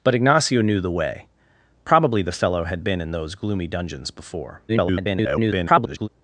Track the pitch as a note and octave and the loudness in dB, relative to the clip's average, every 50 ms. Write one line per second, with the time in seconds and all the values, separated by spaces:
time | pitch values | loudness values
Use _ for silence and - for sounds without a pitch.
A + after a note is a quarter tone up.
0 | _ C3 B2 A#2 B2 C3+ D3+ D#3+ C#3+ - C3 A#2+ G#2+ G#2+ G#2 G2 F2 F2+ E2+ F2 | _ 2 2 4 4 4 4 4 2 2 2 2 2 2 2 0 0 -2 -2 -2
1 | D#2 C2+ A1 - - _ _ _ _ _ _ _ _ _ _ _ _ - D#3+ E3 | -2 -2 -4 -8 -16 _ _ _ _ _ _ _ _ _ _ _ _ 4 4 4
2 | D#3+ C3 A2+ G#2 F2+ F2 F2 - A2 F#2 F2+ F2 E2+ E2+ F2+ F2 D#2+ G2+ F#2+ F2 | 4 4 0 0 -2 -2 -2 0 0 0 0 -2 -2 -4 -6 -4 -4 -4 -2 -2
3 | E2 D#2+ E2+ E2+ D#2 D#2 - - - G#2 G#2 F#2+ F2 D#2+ F#2 F2 F2 E2 D2 C2+ | -4 -4 -4 -6 -6 -8 -8 -6 -4 -4 -2 -2 -4 -4 -4 -6 -6 -6 -8 -10
4 | B1+ - - - - - - E2+ C#2 - - - _ - A2+ A2+ F2+ F#2 F#2 F#2 | -10 -12 -12 -12 -16 -12 -10 -10 -10 -10 -14 -18 _ -2 0 0 2 2 0 0
5 | F#2+ G2+ G2 F#2+ G#2+ - - - A2+ A2 G2 F#2 F2 - E3 E3 A2+ - - - | 0 -2 0 0 0 0 0 0 0 2 2 0 2 4 4 2 2 0 -8 -10
6 | G#2+ G#2+ _ _ | -10 -10 _ _